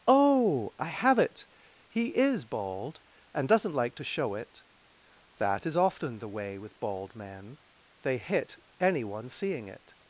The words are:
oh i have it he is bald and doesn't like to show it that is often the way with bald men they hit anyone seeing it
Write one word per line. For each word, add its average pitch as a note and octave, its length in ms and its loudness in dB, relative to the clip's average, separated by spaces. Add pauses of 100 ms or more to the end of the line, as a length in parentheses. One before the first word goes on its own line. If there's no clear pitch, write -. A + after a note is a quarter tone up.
oh C4 680 6
i D#3 100 -4
have A#3 300 2
it - 280 0 (440)
he A#3 180 -2
is B3 380 0
bald G#2+ 540 -6 (340)
and C3+ 140 -2
doesn't G#3 260 2
like B2 220 -2
to C#3 80 -10
show B2 300 -2
it - 300 -10 (720)
that G2 280 0
is D#3+ 120 0
often E3+ 420 0
the A2 100 -8
way G2+ 300 -6
with G#2 220 -14
bald G2 340 -4
men G2+ 440 -14 (440)
they C3 160 -2
hit - 380 -4 (240)
anyone A#2+ 480 -2
seeing C#3 400 -6
it - 280 -18 (140)